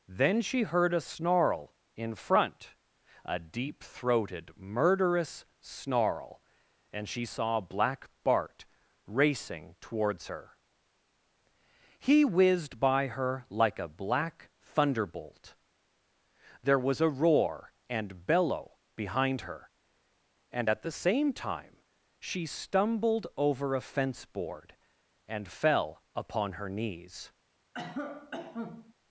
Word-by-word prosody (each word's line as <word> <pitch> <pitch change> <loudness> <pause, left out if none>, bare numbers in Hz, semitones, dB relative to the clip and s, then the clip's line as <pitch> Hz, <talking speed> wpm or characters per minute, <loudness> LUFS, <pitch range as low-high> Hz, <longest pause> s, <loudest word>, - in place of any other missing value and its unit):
Then 190 - +3
she 250 +1 +1
heard 175 -3 +3
a 170 - +3
snarl 170 - +1 0.2
in 115 0 -5
front, 100 - +1 0.5
a 90 - -2
deep 120 - -7
throated, 105 -9 -1
murderous 170 - +2 0.2
snarl, - - -2 0.5
and 105 0 -6
she 120 -1 -3
saw 115 -1 -1
Black 90 - -1
Bart - - +1 0.4
racing 140 +3 0
towards 105 -2 -2
her. - - -11 1.4
He 295 +3 +7
whizzed 180 - +4
by 135 +1 +4
her 130 +1 -3
like 115 -2 +2
a 85 - -5
black 125 - -3
thunderbolt; 135 - -2 1.1
there 140 +1 +5
was 135 +3 0
a 160 - +6
roar 155 +2 +3 0.2
and 100 -7 -5
bellow 175 - +1 0.2
behind 130 +5 0
her, - - -11 0.8
and 120 -3 +1
at 110 - +2
the 165 - -5
same 270 - +2
time - - -7 0.4
she 180 -3 -4
stumbled 220 +8 +1
over 140 -1 +1
a 130 - 0
fence 135 -2 -3
board - - -9 0.5
and 105 -3 -6
fell - - +1
upon 100 -2 -3
her 100 +3 -7
knees. 95 -4 -7
130 Hz, 105 wpm, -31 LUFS, 110-170 Hz, 1.4 s, He